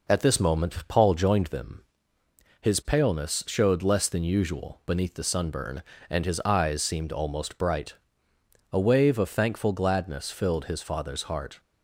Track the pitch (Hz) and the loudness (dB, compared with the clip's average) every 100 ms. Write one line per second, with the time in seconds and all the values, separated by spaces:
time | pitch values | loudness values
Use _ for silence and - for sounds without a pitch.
0 | - 101 139 - 85 80 82 - - 117 | 2 4 4 4 2 2 0 -4 0 4
1 | 104 85 95 104 87 64 - - _ _ | 6 4 4 2 0 -6 -10 -16 _ _
2 | _ _ _ _ _ _ 113 98 - 147 | _ _ _ _ _ _ 0 0 0 2
3 | 135 80 73 - - - 104 87 95 101 | 2 0 -4 -6 -4 2 4 4 2 2
4 | - 90 85 101 82 73 76 - - 90 | 0 -2 0 0 0 -4 -8 -12 -4 -2
5 | 90 - - 90 82 71 58 67 - - | -2 -4 -4 -2 -2 -6 -8 -10 -14 -20
6 | - 87 87 82 101 101 78 76 - 82 | -4 -2 -2 -2 2 2 2 0 -4 -4
7 | 78 - 76 73 - - 90 76 - - | -4 -4 -4 -4 -8 -2 -2 0 -4 -18
8 | _ _ _ _ _ _ _ 95 101 131 | _ _ _ _ _ _ _ 0 4 4
9 | 143 113 92 - 113 110 110 95 95 95 | 4 2 0 0 -2 0 -2 0 2 0
10 | 90 69 - - 95 80 - 80 - 78 | -2 -8 -10 -4 0 0 -2 -8 -4 -6
11 | 71 69 - 78 67 - _ _ | -4 -8 -6 -6 -6 -16 _ _